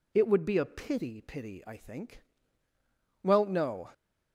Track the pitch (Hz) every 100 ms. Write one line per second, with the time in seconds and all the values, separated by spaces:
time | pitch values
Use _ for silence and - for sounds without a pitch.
0 | _ 202 226 202 160 190 143 - - 277
1 | 135 110 - 147 113 92 - 110 - 117
2 | 233 - _ _ _ _ _ _ _ _
3 | _ _ 185 202 208 180 143 98 82 -
4 | _ _ _